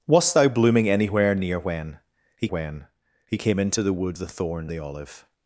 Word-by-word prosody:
Wast 175 Hz, +3 st, +5 dB
thou 140 Hz, -, +7 dB
blooming 115 Hz, -3 st, +4 dB
anywhere 100 Hz, 0 st, +2 dB
near 90 Hz, -2 st, -2 dB
when 80 Hz, -4 st, -7 dB, 0.4 s
He 115 Hz, -, -3 dB
when 80 Hz, -7 st, -7 dB, 0.4 s
He 110 Hz, -, -3 dB
came 105 Hz, -3 st, 0 dB
into 100 Hz, +2 st, 0 dB
the 100 Hz, -1 st, 0 dB
wood 90 Hz, -1 st, -5 dB
the 95 Hz, -, -8 dB
thorn 80 Hz, -1 st, -7 dB
the 85 Hz, -, -7 dB
olive? 75 Hz, -1 st, -13 dB
95 Hz, 185 wpm, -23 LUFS, 80-110 Hz, 0.4 s, thou